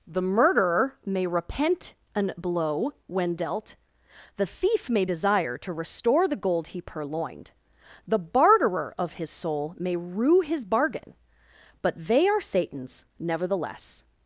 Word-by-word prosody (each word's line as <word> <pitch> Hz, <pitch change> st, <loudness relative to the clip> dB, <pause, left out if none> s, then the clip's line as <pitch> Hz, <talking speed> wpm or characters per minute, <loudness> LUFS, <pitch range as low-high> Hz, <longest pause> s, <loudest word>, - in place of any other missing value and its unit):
The 185 Hz, +2 st, -2 dB
murderer 200 Hz, -, +4 dB
may 190 Hz, -2 st, -1 dB
repent 275 Hz, -, -1 dB, 0.2 s
an 200 Hz, -2 st, 0 dB
blow 175 Hz, -, -1 dB
when 175 Hz, -1 st, -1 dB
dealt; 175 Hz, +5 st, -5 dB, 0.6 s
the 200 Hz, -, +1 dB
thief 380 Hz, -, -1 dB
may 210 Hz, -5 st, +3 dB
desire 180 Hz, -6 st, +1 dB
to 180 Hz, -, -7 dB
restore 235 Hz, -, +2 dB
the 295 Hz, -, -2 dB
gold 170 Hz, -, -1 dB
he 180 Hz, -, -9 dB
purloined; 155 Hz, +1 st, -7 dB, 0.6 s
the 220 Hz, -1 st, +2 dB
barterer 255 Hz, -, +5 dB
of 175 Hz, -2 st, -3 dB
his 165 Hz, -4 st, -7 dB
soul 155 Hz, -1 st, -4 dB
may 180 Hz, 0 st, -2 dB
rue 215 Hz, -, +3 dB
his 315 Hz, -, -3 dB
bargain; 245 Hz, +11 st, 0 dB, 0.7 s
but -, -, +1 dB
they 235 Hz, -, +3 dB
are 415 Hz, 0 st, +3 dB
Satan's, 140 Hz, -8 st, -2 dB
nevertheless. 170 Hz, -, -3 dB
185 Hz, 135 wpm, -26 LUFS, 170-240 Hz, 0.7 s, barterer